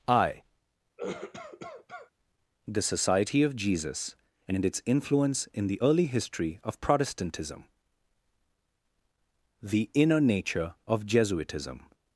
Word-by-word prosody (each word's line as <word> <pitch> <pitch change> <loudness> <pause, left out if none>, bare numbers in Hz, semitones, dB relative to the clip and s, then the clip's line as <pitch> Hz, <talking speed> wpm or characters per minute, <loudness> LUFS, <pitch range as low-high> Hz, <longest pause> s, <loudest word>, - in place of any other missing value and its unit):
I. - - +3 2.2
The - - -2
Society 105 +10 +3
of 145 -3 +1
Jesus 95 -8 -3 0.3
and 95 0 -1
its 95 - -1
influence 140 +1 +2
in 100 -2 -2
the 100 +3 -4
early 155 +8 +5
history 100 - -4
of - - -7
Protestantism: 100 - -1 2.0
The 105 +2 -1
inner 155 +2 +5
nature 95 - +1
of 110 -1 -1
Jesuitism. 80 - -1
105 Hz, 95 wpm, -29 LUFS, 95-140 Hz, 2.2 s, early